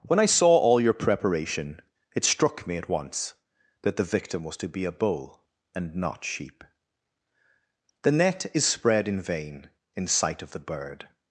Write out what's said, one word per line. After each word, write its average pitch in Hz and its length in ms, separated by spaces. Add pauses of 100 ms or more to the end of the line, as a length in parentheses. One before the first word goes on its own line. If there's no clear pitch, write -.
When 175 160
I 220 60
saw 170 320
all 120 240
your 113 120
preparation 80 880 (340)
it - 100
struck - 420
me 87 100
at 82 120
once - 460 (480)
that 101 120
the 104 80
victim 90 400
was 80 140
to 101 100
be 92 180
a 87 60
Bull 82 500 (320)
and 85 220
not 87 300
sheep." - 380 (1400)
The 143 100
net 175 420
is 151 120
spread 107 420
in 98 140
vain 76 480 (260)
in 92 120
sight - 340
of - 100
the - 80
bird. 71 480 (240)